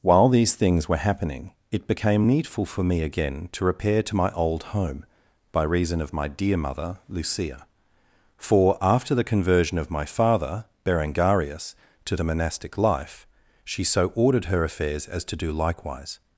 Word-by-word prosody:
While 95 Hz, +7 st, +8 dB
these 120 Hz, -3 st, +6 dB
things 85 Hz, -6 st, +2 dB
were 90 Hz, +4 st, +1 dB
happening, 80 Hz, -8 st, -4 dB, 0.2 s
it -, -, -4 dB
became 105 Hz, 0 st, +2 dB
needful 125 Hz, -4 st, +1 dB
for 95 Hz, -, -4 dB
me 90 Hz, -2 st, +1 dB
again 75 Hz, +1 st, -4 dB
to 90 Hz, -, -4 dB
repair 105 Hz, +4 st, +2 dB
to 105 Hz, -, -5 dB
my 95 Hz, +1 st, +2 dB
old 80 Hz, -2 st, -2 dB
home, 90 Hz, -9 st, -3 dB, 0.5 s
by 80 Hz, -, +1 dB
reason 85 Hz, +1 st, 0 dB
of 75 Hz, -, -8 dB
my 75 Hz, -3 st, -3 dB
dear 100 Hz, +8 st, -1 dB
mother, 85 Hz, +4 st, -5 dB
Lucia, 85 Hz, -4 st, -4 dB, 0.7 s
for 95 Hz, -1 st, +4 dB
after 125 Hz, +9 st, +3 dB
the 120 Hz, -4 st, +1 dB
conversion 90 Hz, -5 st, +3 dB
of 80 Hz, +2 st, -4 dB
my 75 Hz, -3 st, -3 dB
father, 115 Hz, +3 st, +1 dB, 0.2 s
Berengarius, 85 Hz, -1 st, 0 dB, 0.3 s
to -, -, -2 dB
the -, -, -3 dB
monastic 80 Hz, 0 st, -3 dB
life, -, -, -1 dB, 0.4 s
she -, -, -4 dB
so 90 Hz, +1 st, +3 dB
ordered 120 Hz, -3 st, +3 dB
her 90 Hz, -2 st, 0 dB
affairs 75 Hz, -2 st, -4 dB
as -, -, -7 dB
to -, -, -6 dB
do 80 Hz, -, -4 dB
likewise. 80 Hz, +2 st, -5 dB
90 Hz, 165 wpm, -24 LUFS, 80-100 Hz, 0.7 s, While